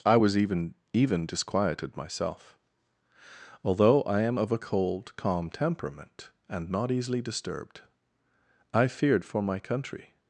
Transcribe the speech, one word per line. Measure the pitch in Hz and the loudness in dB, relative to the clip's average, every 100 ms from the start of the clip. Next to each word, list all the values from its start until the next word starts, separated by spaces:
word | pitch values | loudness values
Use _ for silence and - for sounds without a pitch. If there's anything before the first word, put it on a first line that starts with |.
I | 104 | 6
was | 117 104 101 | 6 6 2
even | 101 90 85 - _ | 0 -2 -4 -10 _
even | 110 131 90 | 0 2 0
disquieted | 82 82 - 95 98 76 69 | -2 -6 -2 0 0 -2 -8
myself, | 69 71 - 87 80 - _ _ _ _ _ _ _ - - - - | -10 -12 -6 -6 -6 -20 _ _ _ _ _ _ _ -20 -20 -20 -6
although | 104 95 107 143 | -2 6 6 6
I | - 101 | 2 0
am | 113 120 | 0 0
of | 107 | -2
a | 113 | -2
cold, | - 101 92 92 - - | -2 0 0 -2 -8 -6
calm | 107 90 85 | -2 -2 -4
temperament, | - 156 170 73 71 73 - - _ _ | -4 -4 -4 -8 -10 -18 -20 -20 _ _
and | 92 85 | -10 -4
not | 95 123 | -4 -2
easily | 127 123 123 | -2 -2 -4
disturbed. | 117 - 92 71 - - _ _ _ _ _ _ _ _ _ | -4 -8 -8 -10 -12 -18 _ _ _ _ _ _ _ _ _
I | 110 127 | 2 2
feared | - 147 107 | 2 4 4
for | - 110 | 2 -4
my | 101 95 | -2 -4
country. | - 127 - - - _ | -4 -6 -6 -14 -16 _